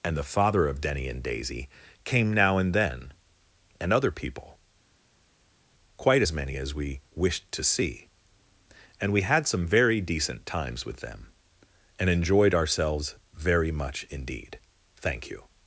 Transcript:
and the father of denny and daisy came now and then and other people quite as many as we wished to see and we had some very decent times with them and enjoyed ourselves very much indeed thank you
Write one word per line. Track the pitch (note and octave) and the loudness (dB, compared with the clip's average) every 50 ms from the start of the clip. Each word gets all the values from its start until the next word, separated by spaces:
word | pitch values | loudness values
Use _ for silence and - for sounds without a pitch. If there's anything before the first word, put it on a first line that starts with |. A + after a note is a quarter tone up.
| - | -2
and | F2 D#2 | -2 -2
the | D2 C#2+ | -2 -4
father | - - G2+ G2+ G#2+ G#2+ G2 D#2+ | -2 0 2 2 4 4 4 2
of | C#2+ C#2 C#2+ | 2 0 -2
denny | D2+ D2+ C#2+ C2+ B1+ | -4 -4 -2 -4 -4
and | C2 A#1+ B1+ | -6 -6 -6
daisy | B1 B1 A#1 A1+ A1+ - A#1+ A#1+ B1+ - - - - - - _ _ | -6 -6 -6 -6 -6 -8 -8 -8 -10 -12 -16 -20 -20 -20 -20 _ _
came | - C3 B2 A2+ G#2+ G#2+ | 0 2 2 2 2 4
now | G#2+ G2 F#2+ F#2+ | 4 4 6 4
and | F#2+ F#2 F#2 F2 | 4 2 2 2
then | G#2 G#2+ D2+ B1+ B1 B1 C2 - _ _ _ _ _ _ _ _ _ _ _ _ _ | 2 0 0 -2 -8 -12 -16 -18 _ _ _ _ _ _ _ _ _ _ _ _ _
and | - F2+ G#2+ | 0 2 2
other | C3+ C#3 A2 | 2 2 0
people | - - - B1+ B1+ - - - - _ _ _ _ _ _ _ _ _ _ _ _ _ _ _ _ _ _ _ _ _ _ _ _ _ _ _ _ | -2 -4 -10 -10 -10 -10 -16 -16 -20 _ _ _ _ _ _ _ _ _ _ _ _ _ _ _ _ _ _ _ _ _ _ _ _ _ _ _ _
quite | - - C3+ C3 C#3 | 0 2 4 4 4
as | G#2+ D#2+ D#2+ | 4 2 0
many | D2+ C#2 C2+ C#2 | -4 -6 -6 -6
as | C2+ C2+ C2+ C#2+ | -6 -6 -6 -6
we | D2 D2 C#2+ C#2 C#2 _ _ _ | -6 -6 -6 -8 -10 _ _ _
wished | D#2+ F2+ F2+ E2 - - _ | 0 0 0 0 -2 -8 _
to | - - | -8 -4
see | - - - - G2 D#2 A#1+ - - _ _ _ _ _ _ _ _ _ _ _ _ _ - - - - _ _ | -2 -2 0 0 -2 -2 -4 -10 -18 _ _ _ _ _ _ _ _ _ _ _ _ _ -20 -20 -20 -20 _ _
and | G2+ G2+ | -2 2
we | G2+ G#2 | 2 2
had | F#2+ F#2+ C#3+ D#3+ D3+ | 2 4 2 2 2
some | - - F#2 F2 | 0 -2 0 0
very | D#2+ G2+ A2+ B2 A#2 A2+ A2 | 4 4 4 6 4 2 0
decent | F#2 E2 E2+ D#2 - - B1+ A1+ - | 0 -2 -2 -2 -2 -4 -6 -10 -10
times | - - E2+ C#2+ B1+ A#1 B1 - | -6 -4 -4 -4 -4 -8 -8 -8
with | A1+ G#1+ | -10 -10
them | - - A1+ A1 G1+ - - _ _ _ _ _ _ - _ _ _ _ _ _ - | -10 -12 -14 -14 -16 -18 -20 _ _ _ _ _ _ -20 _ _ _ _ _ _ -2
and | G2 F2+ | 2 2
enjoyed | F2 E2+ E2+ F2+ G2 G2+ G#2 G2 | 2 2 4 4 6 6 6 6
ourselves | F2+ E2+ D#2+ D#2 - - D#2+ D2+ D2+ D2+ D2 - - - _ _ | 4 4 2 0 0 0 0 0 0 -2 -6 -8 -10 -16 _ _
very | - - D#2 F2+ F2 E2+ D#2+ E2 | -16 -4 0 2 2 2 2 0
much | D#2 D2+ C#2 C2 C#2 - - _ | -2 -4 -4 -6 -6 -10 -12 _
indeed | D2 C#2 C2 C2+ C2 A#1 - - - - _ _ _ _ _ _ _ | -12 -10 -8 -8 -10 -10 -12 -16 -20 -20 _ _ _ _ _ _ _
thank | - - E2+ B1+ A1 - - | -6 -6 -6 -6 -6 -10 -12
you | G1+ G1+ - _ _ _ _ | -14 -14 -16 _ _ _ _